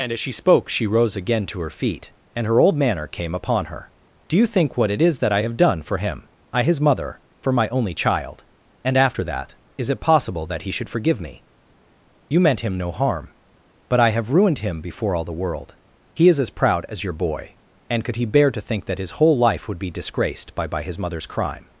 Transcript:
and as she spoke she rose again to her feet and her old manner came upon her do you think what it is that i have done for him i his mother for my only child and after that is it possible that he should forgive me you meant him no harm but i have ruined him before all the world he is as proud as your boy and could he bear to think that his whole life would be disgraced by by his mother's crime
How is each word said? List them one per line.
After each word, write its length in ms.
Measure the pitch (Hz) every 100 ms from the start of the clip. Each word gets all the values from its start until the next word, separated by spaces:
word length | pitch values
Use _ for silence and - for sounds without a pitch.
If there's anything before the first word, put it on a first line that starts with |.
and 100 | 123
as 80 | 117
she 120 | -
spoke 360 | - - 156 -
she 200 | - 107
rose 280 | 113 117
again 300 | 98 92 113
to 160 | 98 92
her 80 | 80
feet 420 | - 123 85 - _ _
and 120 | 117 110
her 120 | 113
old 160 | 170
manner 300 | 151 135 87
came 300 | 76 - 82
upon 300 | 90 - 113
her 260 | 87 67 - _ _ _ _
do 80 | 170
you 100 | 233
think 280 | 190 151
what 140 | - 107
it 100 | 104
is 200 | 170 143
that 120 | 113
i 120 | 101
have 200 | 113 117
done 200 | 170 85
for 160 | - 95
him 280 | 98 67 - _ _
i 120 | 123
his 180 | 123 151
mother 400 | 147 123 69 - _ _
for 140 | 135
my 140 | 127 113
only 260 | 131 104
child 500 | 82 127 87 69 - _ _ _ _
and 140 | 131 131
after 260 | 165 -
that 280 | 82 65 67 - _ -
is 140 | 120
it 160 | 131 -
possible 400 | 156 - 85 80
that 160 | 82
he 80 | 92
should 180 | - -
forgive 320 | 117 120 123
me 220 | 78 60 _ _ _ _ _ _ _ _ _
you 80 | 156
meant 220 | 175 120
him 180 | 113 92
no 120 | 87
harm 440 | 85 135 82 85 _ _ _ _ _ _
but 100 | 123
i 100 | 117
have 240 | 110 110
ruined 320 | 151 208 147
him 160 | 107 82
before 340 | 82 - 104
all 100 | 87
the 160 | 82 82
world 340 | 92 76 - - _ _ _
he 120 | - 175
is 120 | 143
as 180 | 117 -
proud 260 | 127 87 -
as 140 | 98
your 100 | 95
boy 440 | 78 87 73 60 _ _ _ _
and 160 | 117
could 120 | 110
he 100 | 113
bear 240 | 117 147 143
to 120 | 123
think 240 | - 110
that 120 | - 92
his 240 | 92 -
whole 160 | 160 135
life 300 | 117 90 -
would 100 | 90
be 140 | 92
disgraced 640 | 87 - - 90 - -
by 100 | -
by 160 | 80 78
his 160 | 78 87
mother's 300 | 87 82 -
crime 420 | - 87 67 - _